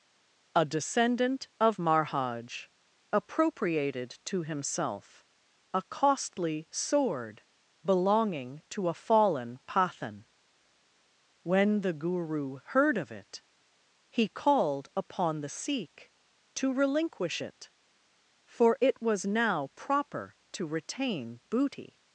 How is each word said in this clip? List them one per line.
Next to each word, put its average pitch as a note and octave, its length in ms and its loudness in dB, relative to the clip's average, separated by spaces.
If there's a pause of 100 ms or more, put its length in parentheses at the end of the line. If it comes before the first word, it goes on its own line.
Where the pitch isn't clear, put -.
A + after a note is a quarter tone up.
(520)
A E3 120 4
descendant A#3+ 800 0 (140)
of A3 180 4
Marhaj C#3 920 0 (440)
appropriated D#3 1120 -2
to F#3+ 160 -4
himself C#3+ 840 -6 (520)
a F#3 160 0
costly E3+ 800 0
sword C#3+ 720 -2 (420)
belonging F3+ 840 2
to F#3 180 -2
a D#3+ 60 -2
fallen D3+ 720 2
Pathan. B2+ 580 -2 (1160)
When G3+ 380 2
the F#3 120 -2
Guru D#3 720 -4
heard C#4 320 2
of D3 140 -4
it, - 320 -16 (680)
he A3+ 180 0
called E3+ 680 0
upon E3 440 -2
the C#3+ 100 -8
Sikh - 600 -8 (440)
to C4+ 180 0
relinquish C#4 680 0
it, - 280 -12 (760)
for - 340 4
it C4 220 2
was G#3+ 240 0
now G3+ 480 0
proper D#3 640 -4 (160)
to E3+ 160 -6
retain D3+ 720 -6 (100)
booty. - 520 -4 (120)